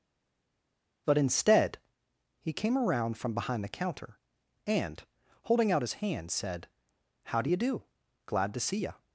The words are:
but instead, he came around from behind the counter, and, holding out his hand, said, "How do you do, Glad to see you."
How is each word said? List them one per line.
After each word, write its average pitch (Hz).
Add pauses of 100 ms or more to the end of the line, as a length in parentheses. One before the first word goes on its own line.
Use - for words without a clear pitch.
(1040)
but 147
instead, 143 (640)
he 160
came 226
around 123
from 117
behind 107
the 101
counter, - (480)
and, 110 (400)
holding 226
out 147
his -
hand, 117
said, 87 (560)
"How 117
do 135
you 175
do, 240 (420)
Glad 101
to 123
see -
you." 175 (220)